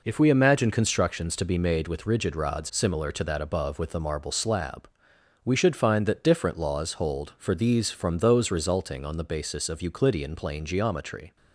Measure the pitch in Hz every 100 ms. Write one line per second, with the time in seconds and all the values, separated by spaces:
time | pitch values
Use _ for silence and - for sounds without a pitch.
0 | - - 151 135 135 139 117 - 107 -
1 | 87 - 85 - 90 87 87 80 80 82
2 | - 113 92 78 73 82 80 - 104 80
3 | 76 - 80 76 73 85 73 73 82 85
4 | 78 73 73 - 113 104 71 - - _
5 | _ _ _ _ - 127 180 139 113 107
6 | 107 101 160 165 87 80 78 73 80 -
7 | 82 69 73 - - 87 117 117 104 -
8 | 90 82 113 120 113 87 82 90 - 67
9 | 71 80 80 78 - - - 82 87 -
10 | 135 95 69 80 82 73 80 90 113 82
11 | - 50 - _ _